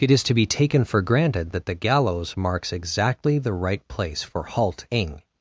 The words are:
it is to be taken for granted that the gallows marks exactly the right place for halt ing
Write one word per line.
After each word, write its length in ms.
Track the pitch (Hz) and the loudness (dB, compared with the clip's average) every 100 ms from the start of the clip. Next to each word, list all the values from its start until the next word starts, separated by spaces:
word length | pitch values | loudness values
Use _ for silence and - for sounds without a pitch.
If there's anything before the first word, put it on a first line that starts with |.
it 80 | 131 | 6
is 140 | 135 | 4
to 100 | - | 4
be 140 | 117 107 | 2 2
taken 400 | - 143 143 | 2 2 2
for 180 | 113 107 | 2 0
granted 480 | 90 127 165 92 82 | 2 2 2 0 -4
that 160 | 90 - | -6 -6
the 80 | |
gallows 600 | 87 104 139 117 87 85 - | -4 0 2 2 -2 -6 -2
marks 360 | 92 90 - | -2 -2 -4
exactly 680 | 90 85 - 110 127 151 147 | -8 -4 0 0 0 0 0
the 120 | 123 | -2
right 300 | 92 92 101 _ | -2 -2 -4 _
place 340 | - 87 78 | -6 -4 -6
for 220 | - 85 | -8 -8
halt 420 | 85 - 104 - - | -4 0 0 -2 -4
ing 320 | 117 87 69 _ _ | -2 -2 -8 _ _